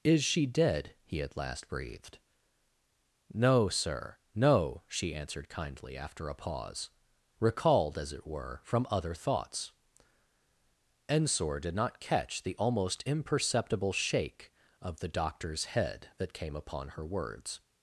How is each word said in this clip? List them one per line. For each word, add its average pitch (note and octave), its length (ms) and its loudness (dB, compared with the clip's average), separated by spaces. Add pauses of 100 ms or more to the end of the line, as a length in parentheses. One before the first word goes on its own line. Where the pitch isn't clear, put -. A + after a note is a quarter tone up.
Is D#3 200 6
she D3 240 2
dead?" B2 480 2 (100)
he D#2 160 -2
at C#2 160 -6
last C2 300 -6
breathed. - 500 -8 (1120)
"No, A#2+ 380 6
Sir, A#1+ 480 -4 (160)
no," G#2 540 4
she - 260 -4
answered D2+ 340 -8
kindly C2+ 480 -8
after D2 320 -8
a C#2+ 60 -6
pause, - 560 -6 (500)
recalled, A2+ 600 4
as D2 120 -6
it C#2+ 140 -12
were, C2 380 -8
from - 260 2
other E2+ 240 0
thoughts. - 600 -4 (1300)
Ensor A2+ 520 2
did E2+ 160 -4
not A2 240 0
catch - 420 -2
the - 140 -4
almost G2+ 500 0
imperceptible C3 840 0
shake - 600 -2 (280)
of F2 200 -6
the F2+ 80 -4
doctor's D#2 680 -4
head D#2 420 0
that F#2 160 -4
came D2+ 220 -6
upon D2 360 -8
her D#2 140 -8
words. D2+ 540 -6 (240)